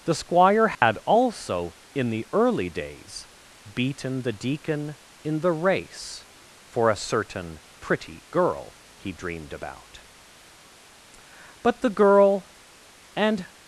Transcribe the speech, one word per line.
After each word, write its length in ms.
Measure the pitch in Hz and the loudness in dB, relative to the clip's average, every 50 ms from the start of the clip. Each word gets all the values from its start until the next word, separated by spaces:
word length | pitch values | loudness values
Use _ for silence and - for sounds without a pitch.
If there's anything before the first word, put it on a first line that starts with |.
| - | -2
The 120 | 170 160 | -2 -4
squire 540 | - - - 180 175 180 190 208 220 226 190 | -4 -4 0 4 6 6 6 6 4 2 0
had 280 | - - 127 113 107 - - | 2 2 2 2 2 0 0
also 680 | 135 190 226 254 247 196 - - - 98 90 87 85 - - - - - | 2 4 4 4 2 -2 -6 -6 -4 -4 -2 -4 -6 -10 -16 -20 -8 -4
in 160 | 143 127 117 | -2 -2 -2
the 160 | 113 110 113 - - | -2 -4 -6 -2 0
early 360 | 190 233 254 220 143 92 87 | 2 2 2 0 -2 -4 -4
days 580 | 80 - 73 73 73 65 - - - - - - - - - - - - - 104 104 | -4 -8 -8 -8 -14 -18 -20 -18 -18 -18 -18 -20 -20 -20 -20 -20 -20 -20 -20 -10 -6
beaten 460 | 123 123 135 143 - - 131 131 131 | -4 -4 -4 -4 -6 -8 -6 -6 -4
the 140 | 120 123 110 | -4 -6 -6
deacon 640 | 98 - 123 143 151 - - 156 147 147 151 147 - - - - - - | -4 -6 -6 -6 -6 -4 -6 -6 -6 -6 -10 -12 -16 -20 -20 -20 -10 -6
in 160 | 151 156 156 | -4 -4 0
the 100 | 151 180 | 0 -2
race 760 | 165 156 165 196 180 113 82 - - - - - - - - - - - - - - - - | -2 0 0 0 0 0 -4 -10 -16 -16 -16 -16 -16 -18 -20 -20 -20 -20 -20 -20 -20 -20 -20
for 240 | - - 120 113 113 | -8 -2 2 2 2
a 80 | 104 | 2
certain 640 | - - - 135 113 98 - - 98 87 85 80 76 - - - - | 0 -4 -4 -2 -2 -2 -4 -8 -10 -10 -10 -14 -16 -20 -20 -20 -18
pretty 420 | - - 180 - - - 80 78 - - | -4 -4 -4 -4 -4 -16 -18 -20 -20 -6
girl 460 | - 165 180 143 82 69 62 53 - - - - - | -2 0 0 0 -2 -4 -10 -16 -20 -20 -20 -20 -20
he 160 | - - 101 | -12 -12 -12
dreamed 420 | 87 - 95 87 85 82 76 69 80 | -10 -8 -10 -10 -10 -10 -12 -14 -14
about. 480 | 76 78 71 65 - - - - - - - - - - - - - - - - - - - - - - - - - - - - - - - - - - - - - | -12 -12 -14 -14 -16 -20 -20 -20 -20 -20 -20 -20 -20 -20 -20 -20 -20 -20 -20 -20 -20 -20 -20 -20 -20 -20 -20 -20 -20 -20 -20 -20 -20 -20 -20 -20 -20 -20 -20 -20 0
But 200 | - 240 233 - | 0 0 0 2
the 80 | - 247 | -2 -2
girl 600 | 190 196 208 196 202 202 202 196 196 196 185 - - - - - - - - - - - - - - | 2 4 6 8 8 8 8 6 4 0 -4 -12 -20 -20 -20 -20 -20 -20 -20 -20 -20 -20 -20 -10 -2
and 340 | - 208 214 220 190 175 - - - - | 0 0 0 0 -2 -6 -12 -18 -20 -20